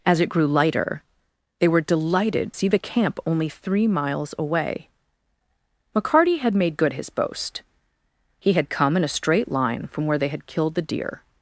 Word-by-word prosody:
As 175 -2 +5
it 175 - +2
grew 160 -4 +2
lighter, 145 +2 +1 0.6
they 175 - +5
were 170 0 +4
delighted 175 +6 0
see 195 - -1
the 210 0 +4
camp 220 +1 -1
only 160 -1 0
three 195 +8 -1
miles 145 -6 -2
away. 160 +1 -2 1.1
McCarty 325 +10 +4
had 235 -5 +1
made 175 -6 +1
good 155 -3 +2
his - - -8
boast. - - -4 0.8
He 200 - +3
had 155 -5 +1
come 145 +4 +2
in 180 - +3
a - - +1
straight 155 +3 +1
line 130 -3 -1
from 150 - -5
where 150 -1 +1
they 140 -1 0
had 150 +1 -8
killed 160 -1 -2
the 175 - +1
deer. 155 - -6
165 Hz, 180 wpm, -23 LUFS, 150-190 Hz, 1.1 s, As